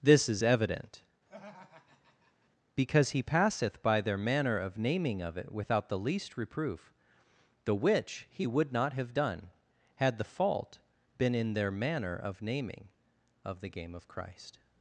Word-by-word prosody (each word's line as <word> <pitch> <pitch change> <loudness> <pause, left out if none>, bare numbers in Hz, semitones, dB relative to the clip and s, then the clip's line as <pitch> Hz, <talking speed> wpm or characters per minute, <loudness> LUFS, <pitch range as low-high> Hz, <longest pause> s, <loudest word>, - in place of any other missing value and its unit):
This 145 0 +9
is 115 -2 0
evident, 115 -6 +2 1.7
because 135 +1 +4
he 135 - 0
passeth 160 - +2
by 110 -1 +4
their 105 -1 -1
manner 120 +2 +2
of 95 +2 -5
naming 125 - 0
of 85 +1 -7
it 90 - -9
without 105 0 -1
the 100 - -2
least 145 - -3
reproof, 125 - -5 0.7
the 105 - +2
which 100 - +1
he - - -3
would 145 +3 +1
not 130 +4 +1
have 125 -2 -5
done 140 -10 -1 0.5
had 130 -4 +2
the - - -5
fault - - -1 0.4
been 125 -1 +2
in 115 -2 0
their 105 -2 0
manner 100 - -2
of 95 +1 -8
naming 110 -3 -5 0.6
of 95 -2 -8
the 100 - -9
game 85 -1 -11
of 85 - -15
Christ. - - -13
115 Hz, 155 wpm, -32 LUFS, 100-135 Hz, 1.7 s, This